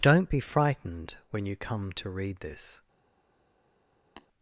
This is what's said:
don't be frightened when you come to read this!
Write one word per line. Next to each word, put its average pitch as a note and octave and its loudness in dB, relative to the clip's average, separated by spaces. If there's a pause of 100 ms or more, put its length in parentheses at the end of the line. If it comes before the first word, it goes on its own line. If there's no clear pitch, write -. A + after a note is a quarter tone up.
don't E3 6
be D3 2
frightened A2 0 (140)
when G#2 -4
you G2 -6
come G2+ -6
to - -8
read F#2+ -6
this! - -14 (1600)